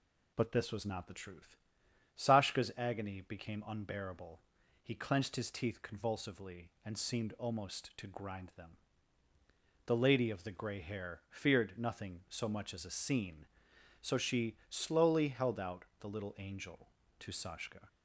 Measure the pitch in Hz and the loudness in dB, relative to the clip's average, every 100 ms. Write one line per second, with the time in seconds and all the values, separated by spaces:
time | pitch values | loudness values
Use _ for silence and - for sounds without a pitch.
0 | _ _ _ - 110 120 - 107 101 92 | _ _ _ -2 2 2 0 -4 -4 -4
1 | 87 95 - 85 - - _ _ _ _ | -6 -12 -12 -14 -20 -20 _ _ _ _
2 | _ - - 135 139 135 110 - 120 113 | _ -2 10 10 10 2 0 0 0 0
3 | 104 98 - 101 - 107 107 107 98 101 | -2 -6 -8 -8 -6 -6 -6 -8 -4 -6
4 | 95 87 85 80 _ _ _ _ - 107 | -6 -8 -12 -14 _ _ _ _ -8 -8
5 | - 139 131 - 117 - 120 - - 101 | 2 2 2 -4 -6 -2 -2 -2 -12 -4
6 | 113 107 - 98 95 87 85 _ 107 107 | -2 -2 -6 -10 -10 -12 -14 _ -8 -4
7 | - 120 110 - 120 113 95 - - - | -2 0 -2 -2 -2 -2 -4 -8 -12 -14
8 | 101 92 98 95 92 - 85 85 _ _ | -12 -8 -8 -8 -10 -14 -18 -20 _ _
9 | _ _ _ _ _ _ _ _ - 117 | _ _ _ _ _ _ _ _ 0 4
10 | 131 135 117 104 110 90 107 101 82 101 | 6 6 4 0 -8 -6 -6 -6 -6 -6
11 | 90 85 _ - 147 131 104 101 117 - | -6 -10 _ 0 6 6 4 0 -4 -2
12 | 101 87 - - 113 107 95 90 90 - | -8 -10 -10 -4 -2 -2 -4 -10 -8 -6
13 | - 135 95 78 - _ _ - - - | 0 0 0 -8 -20 _ _ -20 -20 -12
14 | - 131 - 127 113 - - - - 160 | 0 0 2 2 0 -4 -10 -6 2 6
15 | 165 160 147 123 131 104 92 90 - _ | 8 6 2 2 0 0 -4 -6 -14 _
16 | 104 107 101 - 98 98 92 82 - _ | -6 -4 -6 -8 -8 -8 -10 -12 -20 _
17 | _ _ - - 92 80 - - - _ | _ _ -8 -6 -6 -8 -10 -12 -20 _